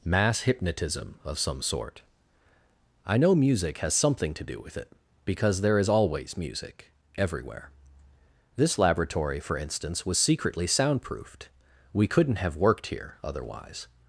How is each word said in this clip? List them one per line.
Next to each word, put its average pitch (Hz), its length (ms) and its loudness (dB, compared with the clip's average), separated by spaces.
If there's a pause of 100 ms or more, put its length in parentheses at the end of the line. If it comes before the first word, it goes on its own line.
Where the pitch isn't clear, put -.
Mass 101 380 2
hypnotism - 800 -4
of 78 140 -6
some 71 240 -4
sort. - 400 -6 (1040)
I 107 120 2
know 175 180 6
music 123 440 2
has 78 140 -2
something 87 400 2
to 78 100 -10
do 62 160 -10
with - 160 -16
it, - 160 -12 (340)
because 98 360 0
there 104 160 4
is 101 120 2
always 95 480 2
music, - 560 -10 (240)
everywhere. 73 540 -4 (840)
This 156 240 2
laboratory, 82 600 2
for 80 160 -4
instance, 78 480 -6
was 90 120 0
secretly 90 500 0
soundproofed; - 800 -2 (440)
we 101 160 4
couldn't 143 280 4
have 85 200 -2
worked 104 300 4
here, - 360 -10
otherwise." 62 640 -10 (220)